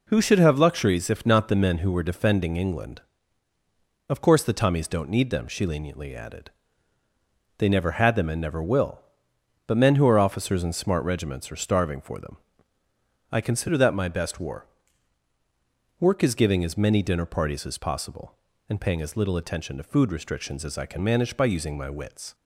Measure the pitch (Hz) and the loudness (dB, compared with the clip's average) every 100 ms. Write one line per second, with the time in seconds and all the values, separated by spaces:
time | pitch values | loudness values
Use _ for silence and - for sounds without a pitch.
0 | _ 220 - 202 165 135 165 - 110 90 | _ 2 4 8 8 8 4 4 2 2
1 | - 107 117 110 - 98 95 85 95 90 | 0 -2 4 4 4 2 4 2 0 0
2 | 85 87 110 101 85 85 95 78 50 - | -2 0 2 2 0 -2 -2 -4 -10 -16
3 | _ _ _ _ _ _ _ _ _ _ | _ _ _ _ _ _ _ _ _ _
4 | - 139 - 160 - 107 104 85 78 87 | -8 0 4 4 4 0 0 0 -2 -6
5 | 71 110 131 76 60 - 95 76 76 - | -2 -2 0 -4 -6 -4 -4 -4 -8 -12
6 | 71 123 113 - - _ _ _ _ _ | -12 -12 -14 -18 -20 _ _ _ _ _
7 | _ _ _ _ _ _ 101 98 85 - | _ _ _ _ _ _ 2 2 0 2
8 | 117 107 80 80 80 80 80 135 107 - | 2 2 -2 -4 -6 -6 0 0 0 -6
9 | _ _ _ _ _ _ - 113 131 139 | _ _ _ _ _ _ -2 4 4 6
10 | 139 107 98 - - 92 87 85 - 87 | 6 6 4 -2 -2 -2 -2 -4 -2 -2
11 | 73 90 78 65 - - - 95 82 69 | -2 -4 -6 -10 -12 -12 -2 0 0 -6
12 | - - - - _ _ _ _ _ _ | -10 -14 -14 -20 _ _ _ _ _ _
13 | _ _ _ 120 - 117 - 156 127 98 | _ _ _ -4 -2 -4 -2 4 4 2
14 | 90 87 82 - 80 55 - _ _ _ | -4 -4 -6 -6 -10 -10 -16 _ _ _
15 | _ _ _ _ _ _ _ _ _ _ | _ _ _ _ _ _ _ _ _ _
16 | 175 196 147 113 110 95 85 104 104 107 | 0 2 0 4 4 4 0 0 2 2
17 | 95 87 85 - 78 71 73 - - 69 | 2 -2 -2 -2 -2 -4 -8 -8 -6 -6
18 | - - - _ _ _ _ 104 - 85 | -8 -14 -20 _ _ _ _ -4 -2 -2
19 | 76 - 98 87 - 82 - 69 - 143 | -4 -2 -2 -2 -4 -8 -8 -12 -4 0
20 | 123 78 - 69 - 69 73 73 67 80 | 0 -2 -6 -8 -8 -10 -8 -10 -10 -4
21 | 98 120 120 - 131 87 76 73 69 71 | 0 0 -2 -2 -2 -2 -4 -8 -8 -10
22 | 67 - - _ | -12 -14 -18 _